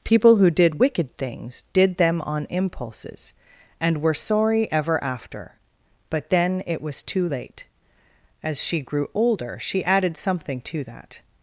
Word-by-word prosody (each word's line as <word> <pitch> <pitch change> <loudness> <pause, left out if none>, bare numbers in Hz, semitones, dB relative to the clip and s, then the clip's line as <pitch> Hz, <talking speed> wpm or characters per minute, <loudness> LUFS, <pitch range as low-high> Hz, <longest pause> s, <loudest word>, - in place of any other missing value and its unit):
People 230 0 +7
who 190 -3 +6
did 165 -2 +3
wicked 180 - +1
things 125 -1 -6
did 190 -1 +4
them 165 -2 +2
on 150 0 -4
impulses, 175 - -5 0.5
and 165 -2 0
were 160 0 +2
sorry 220 +6 +2
ever 155 +1 0
after; 130 -3 -8 0.5
but 155 -2 -4
then 185 +1 +1
it 165 -2 -4
was 150 -2 +1
too 185 -2 -1
late. 140 -7 -7 0.8
As 155 -3 +1
she 165 -3 +1
grew 145 +2 -3
older, 215 - -1
she 190 -2 -1
added 185 -3 +2
something 150 -9 -1
to 150 +1 -5
that. - - -13
165 Hz, 150 wpm, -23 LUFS, 150-190 Hz, 0.8 s, People